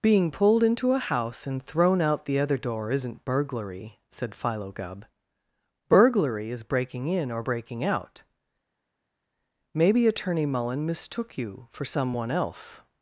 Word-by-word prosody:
"Being 200 -6 +5
pulled 210 +7 +5
into 235 +3 +3
a 265 - +2
house 120 - -3
and 135 -1 -5
thrown 175 +5 +3
out 150 -2 +1
the 140 0 0
other 145 -1 +1
door 115 -3 -5
isn't 130 -4 -3
burglary," 115 -7 -4
said - - -7
Philo 105 -4 -4
Gubb. 95 +2 -10 0.8
"Burglary 150 - +5
is 120 -1 -7
breaking 125 +2 -3
in 170 -7 -1
or 115 0 -4
breaking 120 0 -4
out. - - -3 1.5
Maybe 205 +10 +5
Attorney 180 -8 +1
Mullen 130 +1 -2
mistook 225 +8 -5
you 120 0 -8
for 140 - -7
some 130 -2 -1
one 120 -1 -4
else." 445 - -4
135 Hz, 150 wpm, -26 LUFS, 120-180 Hz, 1.5 s, Being